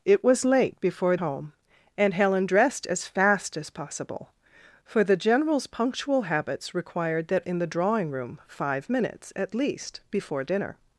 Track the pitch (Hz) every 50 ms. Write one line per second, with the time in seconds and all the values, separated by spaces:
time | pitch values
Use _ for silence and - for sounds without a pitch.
0 | _ - 202 196 - 247 262 - - 254 262 269 214 - - _ - 180 170 -
1 | 190 180 180 175 180 151 139 139 147 151 _ _ _ _ _ _ _ _ _ -
2 | 208 196 170 185 202 196 190 190 190 180 185 202 240 277 - - - - 180 180
3 | - - _ 190 190 208 202 185 - - - 156 147 - _ - 147 143 - -
4 | 135 - - - - _ _ _ _ _ _ - - - _ _ _ - - 226
5 | 208 175 196 170 - 214 233 262 311 311 311 262 - - - - 233 262 233 -
6 | - 285 277 269 214 160 165 151 151 - 139 - - - - 180 165 - - 175
7 | 165 160 160 165 165 - 190 180 - 180 175 175 175 160 151 165 175 202 226 226
8 | 175 151 135 131 123 117 147 - - _ - - 160 143 135 139 139 - 240 262
9 | 208 - - - - - - - 196 - - 226 285 247 - - - - - -
10 | _ _ - 202 - - 156 135 135 139 185 196 160 - - _ _ _ _